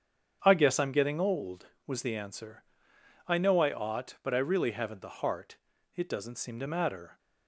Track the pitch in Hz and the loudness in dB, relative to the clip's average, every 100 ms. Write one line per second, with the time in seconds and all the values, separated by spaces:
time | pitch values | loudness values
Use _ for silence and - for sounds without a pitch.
0 | _ _ _ _ 196 180 143 - 139 135 | _ _ _ _ 6 8 6 4 2 2
1 | 139 151 196 170 92 90 - _ - 127 | 2 0 0 -2 -4 -10 -16 _ -8 -4
2 | 127 110 101 - 110 110 _ _ _ _ | -2 -4 -6 -10 -14 -16 _ _ _ _
3 | _ _ - 175 190 180 147 120 107 110 | _ _ -2 0 4 4 2 0 -4 -4
4 | - - 135 123 139 185 131 104 110 104 | -8 -8 -2 0 0 0 0 -2 -6 -6
5 | 95 - 139 87 - - _ _ _ - | -14 -4 -2 -2 -8 -20 _ _ _ -8
6 | 175 113 104 120 - 117 135 170 165 90 | -4 -4 -6 -10 -10 -6 -4 0 -2 -2
7 | 87 - _ _ | -14 -20 _ _